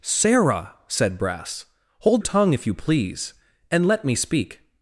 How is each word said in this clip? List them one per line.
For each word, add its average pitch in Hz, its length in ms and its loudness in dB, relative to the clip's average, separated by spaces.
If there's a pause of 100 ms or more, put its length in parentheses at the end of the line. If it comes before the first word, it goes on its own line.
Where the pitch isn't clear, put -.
'Sarah,' 160 720 2 (140)
said 95 320 -2
Brass, 92 480 -8 (340)
'hold 220 240 2
tongue 196 320 2
if - 140 -2
you 104 80 -2
please, 120 600 -4 (340)
and 175 160 0
let 208 200 0
me 127 100 0
speak. - 460 -4 (200)